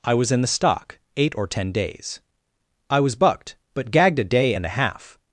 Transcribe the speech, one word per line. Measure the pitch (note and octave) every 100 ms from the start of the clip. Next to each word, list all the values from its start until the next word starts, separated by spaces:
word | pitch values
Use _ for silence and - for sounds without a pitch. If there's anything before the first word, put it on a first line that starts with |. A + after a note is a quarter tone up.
I | -
was | A#2+ A#2+
in | B2
the | B2
stock | - F3 G2 - - _ -
eight | D3 A2
or | G2
ten | - F#2+
days. | G2+ F2 - - - _ _ _ _ _ _ _
I | C#3+
was | C#3 A#2
bucked | F3+ - - - _
but | - A#2+
gagged | D3+ F#3 C#3+
a |
day | F#2+ B2 C3
and | G2+ E2
a |
half. | A#2+ B2+ - - _ _